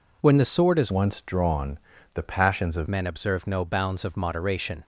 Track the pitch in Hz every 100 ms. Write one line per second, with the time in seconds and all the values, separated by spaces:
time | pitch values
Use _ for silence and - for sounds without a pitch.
0 | _ _ 151 143 123 - 175 165 113 95
1 | 101 - - 90 87 76 69 71 _ -
2 | _ - - - 95 95 90 82 80 98
3 | 92 82 107 92 - 95 87 101 95 95
4 | 95 98 87 82 95 95 - 82